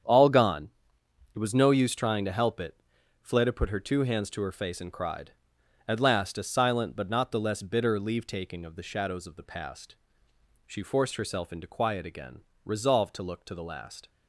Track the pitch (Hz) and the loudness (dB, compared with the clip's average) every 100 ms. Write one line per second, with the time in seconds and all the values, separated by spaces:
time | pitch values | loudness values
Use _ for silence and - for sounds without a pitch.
0 | - 123 143 131 107 76 76 _ _ _ | 6 8 10 8 6 2 -8 _ _ _
1 | _ _ - 104 107 123 139 139 127 - | _ _ -14 -6 0 4 6 6 2 0
2 | 117 107 98 92 117 - 82 _ _ _ | -2 0 -2 0 0 0 -12 _ _ _
3 | _ _ - 120 120 - 107 101 - 139 | _ _ 0 2 2 0 -2 -2 -2 0
4 | 131 110 101 - 98 - 95 90 87 - | 0 -2 -2 -4 -6 -4 -8 -6 -10 -6
5 | 87 78 71 _ _ _ _ _ - 113 | -6 -6 -12 _ _ _ _ _ -4 2
6 | 131 110 98 - 98 - 123 120 107 95 | 4 4 0 -8 -4 2 2 2 -2 -6
7 | 95 113 127 113 107 104 98 117 120 104 | -2 -2 0 -2 -2 -4 -2 0 2 0
8 | 104 117 - 101 92 87 85 85 - 107 | -2 -4 -4 -8 -8 -10 -12 -12 -8 -4
9 | 98 92 87 80 - 90 73 65 - - | -4 -6 -10 -16 -14 -10 -10 -12 -20 -20
10 | _ _ _ _ _ _ _ - 95 135 | _ _ _ _ _ _ _ -12 -2 0
11 | 127 - 104 95 87 85 - - 113 98 | 0 -4 -6 -6 -6 -10 -12 -2 -2 -2
12 | 85 80 65 64 _ _ - 107 127 127 | -8 -12 -14 -16 _ _ -6 -2 2 2
13 | 98 - 90 87 - 87 82 73 57 - | 2 -4 -8 -10 -10 -10 -10 -12 -14 -20
14 | - _ | -20 _